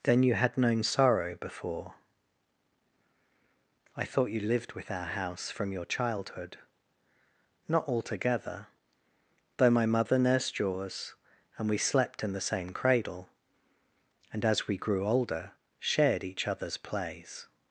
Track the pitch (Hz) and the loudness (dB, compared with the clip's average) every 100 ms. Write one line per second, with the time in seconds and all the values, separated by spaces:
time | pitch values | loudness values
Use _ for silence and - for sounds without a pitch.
0 | - 123 127 101 123 - 123 113 107 - | 4 6 4 4 2 2 2 2 0 4
1 | 135 104 87 90 95 - 90 85 92 - | 4 4 0 -6 -10 -8 -6 -6 -8 -16
2 | _ _ _ _ _ _ _ _ _ _ | _ _ _ _ _ _ _ _ _ _
3 | _ _ _ _ _ _ _ _ _ - | _ _ _ _ _ _ _ _ _ -8
4 | 113 - 120 110 104 120 - 95 - 95 | -2 0 0 -2 0 -2 -2 -12 -8 -6
5 | 85 104 92 87 - - 101 95 85 - | -4 -4 -4 -6 -10 -6 -4 -4 -6 -2
6 | 120 107 95 - 90 - _ _ _ _ | -2 -2 -8 -10 -12 -14 _ _ _ _
7 | _ _ _ _ _ _ - 160 - 120 | _ _ _ _ _ _ -2 0 2 -2
8 | - 98 123 117 - 92 104 _ _ _ | -2 -2 0 0 -4 -10 -12 _ _ _
9 | _ _ _ _ _ - 123 117 113 113 | _ _ _ _ _ 4 6 6 4 2
10 | 113 131 127 131 - - 101 92 95 - | 4 4 4 2 0 -2 -2 0 -6 -8
11 | - - _ _ _ - 107 107 - 135 | -12 -16 _ _ _ -4 -2 0 2 2
12 | 123 - 104 95 - 101 87 - 127 127 | 2 -2 -4 -4 -2 -4 -4 0 2 2
13 | 98 87 92 _ _ _ _ _ _ _ | 0 -10 -12 _ _ _ _ _ _ _
14 | _ _ _ 107 110 110 - 95 - 98 | _ _ _ 0 2 2 0 -2 0 0
15 | 101 127 120 82 82 _ _ _ - - | 2 0 0 -4 -6 _ _ _ -2 2
16 | 147 95 92 95 - 98 87 - - 104 | 2 2 -4 -4 -4 -2 -4 -8 -6 -4
17 | 87 82 85 - - _ _ | -4 -8 -14 -18 -18 _ _